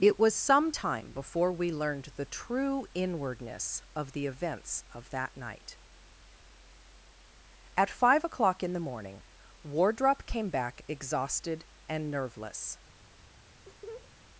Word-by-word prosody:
It 205 +2 +8
was 220 0 +7
some 290 +3 +6
time 110 - -2
before 170 +6 0
we 175 -1 -1
learned 150 -2 -2
the 140 - -4
true 270 - -2
inwardness 140 -10 -3
of 140 -3 -4
the 145 -1 -2
events 140 +4 -4
of 120 0 -14
that 130 -1 -3
night. 120 -5 -11 2.0
At 195 +1 +6
five 260 +5 +6
o'clock 200 - +2
in 180 0 -1
the 175 -2 -2
morning 100 -7 -9 0.4
Wardrop 215 - +3
came 220 -5 -3
back 125 -3 -2
exhausted 150 +3 -2 0.2
and 155 -1 -2
nerveless. 125 -6 -5
155 Hz, 115 wpm, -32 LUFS, 135-205 Hz, 2.0 s, It